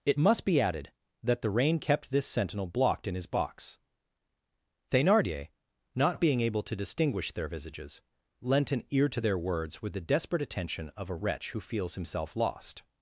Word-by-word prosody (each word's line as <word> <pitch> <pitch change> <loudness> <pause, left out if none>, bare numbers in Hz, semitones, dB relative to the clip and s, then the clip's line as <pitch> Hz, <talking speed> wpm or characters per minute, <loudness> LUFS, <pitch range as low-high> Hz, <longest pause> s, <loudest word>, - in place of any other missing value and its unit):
It 145 0 +3
must 225 +10 +5
be 170 -7 +5
added, 80 - -1 0.3
that 120 +1 +1
the 110 - 0
rain 135 +10 +3
kept 145 -1 +1
this 140 0 +3
sentinel 100 -3 +1
blocked 125 +9 +1
in 95 - -3
his 90 -1 -4
box. - - -2 1.1
Thénardier, 70 +2 +4 0.5
not 140 +7 +2
being 145 -7 +4
able 110 -2 +1
to 110 - -5
distinguish 100 - 0
their - - -4
visages, 75 -2 -9 0.4
lent 135 +3 +2
an 125 -5 0
ear 140 +1 +4
to 120 - -2
their 105 -5 +1
words 85 -3 -3
with 105 -2 -6
the 100 - -4
desperate 150 - +1
attention 80 - -4
of - - -8
a - - -3
wretch - - -3
who - - -5
feels 95 -5 -3
himself 85 -5 -3
lost. - - -2
115 Hz, 180 wpm, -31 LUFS, 90-140 Hz, 1.1 s, must